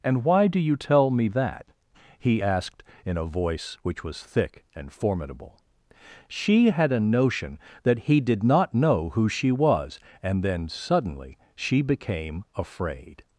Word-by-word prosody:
"And 130 -2 +1
why 190 +7 +5
do 190 -1 0
you 155 -4 +1
tell 140 -1 +4
me 120 -3 +2
that?" 130 +5 -3 0.5
he 115 -3 +1
asked 95 -3 -3 0.2
in 90 -2 -4
a 80 -1 -6
voice 85 -3 -4
which - - -6
was - - -10
thick - - -3
and 70 0 -14
formidable. 85 - -5 0.7
She 225 +3 +4
had 165 -9 +3
a 125 - +2
notion 110 - +1 0.3
that 120 +3 +1
he 150 - +7
did 120 -6 0
not 155 +4 +4
know 120 - +2
who 110 +2 +1
she 130 +4 0
was 135 - +1 0.2
and 95 0 -2
then 90 -4 -2
suddenly 80 - -3 0.2
she 130 +2 +1
became 85 - -4
afraid. - - -8
115 Hz, 155 wpm, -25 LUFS, 85-145 Hz, 0.7 s, he